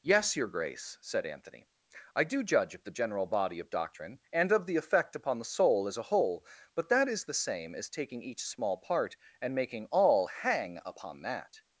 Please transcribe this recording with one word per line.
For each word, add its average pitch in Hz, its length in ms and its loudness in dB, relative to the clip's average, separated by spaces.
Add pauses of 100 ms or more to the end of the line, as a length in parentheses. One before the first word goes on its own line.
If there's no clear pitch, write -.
"Yes, 202 320 2
your 131 120 0
Grace," 80 540 -6
said 92 260 -4
Anthony, 69 380 -12 (500)
"I 151 80 2
do 262 200 -2
judge 123 300 2
of 90 100 -16
the 98 80 -14
general 101 360 -2
body 92 320 0
of 85 100 -8
doctrine, 82 500 -6 (140)
and 175 180 2
of 208 140 4
the 175 120 0
effect - 380 2
upon 127 220 -2
the 117 80 -8
soul 113 420 4
as 101 100 -4
a 113 60 -6
whole; 104 420 2 (280)
but 165 160 -4
that 269 180 4
is 226 180 -4
the 143 100 -8
same 85 400 -4
as 92 140 -8
taking 127 340 -8
each 120 180 -10
small 101 360 -2
part, 143 380 0 (260)
and 127 120 -2
making 123 380 -2
all 143 360 6
hang 107 580 -4
upon 80 360 -10
that." 107 400 -8 (200)